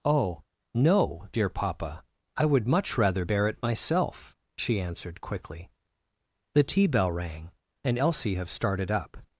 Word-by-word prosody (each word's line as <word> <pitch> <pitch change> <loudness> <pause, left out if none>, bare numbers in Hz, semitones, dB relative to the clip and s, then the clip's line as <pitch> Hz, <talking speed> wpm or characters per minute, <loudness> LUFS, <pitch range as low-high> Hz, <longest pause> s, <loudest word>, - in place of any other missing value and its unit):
"Oh, 110 - +1 0.3
no, 125 - +3
dear 105 -4 +1
papa, - - -5 0.3
I 155 - +2
would 135 -7 +3
much 180 +9 +2
rather 95 -2 +2
bear 100 +3 +1
it - - -7
myself," 120 -1 0 0.2
she 110 -5 0
answered 85 -1 -7
quickly. 85 +4 -9 0.8
The 145 - +7
tea 195 +8 +4
bell 115 - +2
rang, 85 -1 -7 0.3
and 120 -2 0
Elsie 135 - +2
have 90 -1 -5
started 95 -1 0
up. - - -3
105 Hz, 145 wpm, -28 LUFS, 90-140 Hz, 0.8 s, The